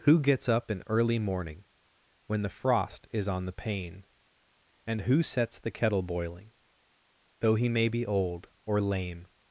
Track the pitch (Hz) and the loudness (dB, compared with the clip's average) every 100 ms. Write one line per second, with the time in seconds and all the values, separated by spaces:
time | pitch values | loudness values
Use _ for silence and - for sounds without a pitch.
0 | - 160 139 135 - 117 - 98 - 110 | 6 6 4 2 2 0 0 -6 0 2
1 | 117 117 104 92 80 80 - _ _ _ | 2 2 0 -2 -4 -10 -18 _ _ _
2 | _ _ - 107 101 - 131 117 92 - | _ _ -4 -2 -2 -4 0 0 0 -8
3 | - 110 98 92 92 - 110 101 87 90 | -6 -4 -2 -2 -4 -6 -6 -6 -8 -12
4 | - _ _ _ _ _ _ _ - 110 | -20 _ _ _ _ _ _ _ -6 -4
5 | 92 143 165 - 117 - 113 - 113 101 | 2 2 2 -2 -2 -4 -10 -2 0 0
6 | 90 87 85 87 107 _ _ _ _ _ | -2 -4 -4 -8 -18 _ _ _ _ _
7 | _ _ _ _ 113 110 120 117 113 117 | _ _ _ _ 2 2 2 2 2 0
8 | 107 98 92 87 - _ - 104 101 98 | 0 0 0 -4 -12 _ 0 2 2 0
9 | 90 85 87 _ _ | -2 -8 -14 _ _